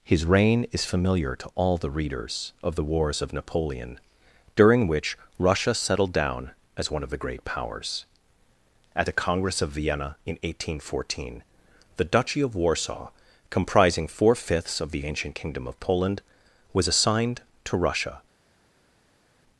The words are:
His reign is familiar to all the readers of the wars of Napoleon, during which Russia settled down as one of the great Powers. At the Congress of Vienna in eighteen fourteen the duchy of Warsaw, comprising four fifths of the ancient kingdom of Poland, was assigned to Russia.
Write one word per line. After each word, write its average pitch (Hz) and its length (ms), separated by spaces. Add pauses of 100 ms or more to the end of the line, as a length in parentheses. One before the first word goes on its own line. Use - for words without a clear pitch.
His 80 220
reign 107 460
is - 140
familiar 90 520
to - 180
all 90 220
the 80 140
readers 69 600 (100)
of 82 120
the 82 80
wars 76 380
of 69 120
Napoleon, 67 680 (560)
during 113 320
which 76 300 (200)
Russia 95 360
settled 98 380
down 65 400 (240)
as - 160
one 73 120
of 71 60
the 71 120
great 64 240
Powers. - 600 (880)
At 85 120
the 85 60
Congress 92 500
of 78 100
Vienna 73 540
in 82 180
eighteen 82 360
fourteen 65 640 (540)
the 90 80
duchy 113 360
of 123 140
Warsaw, 82 540 (420)
comprising 87 580
four 110 260
fifths - 460
of 78 100
the 73 140
ancient 76 320
kingdom 69 300
of - 120
Poland, 95 440 (500)
was 90 160
assigned 113 540 (200)
to - 140
Russia. 73 440 (1400)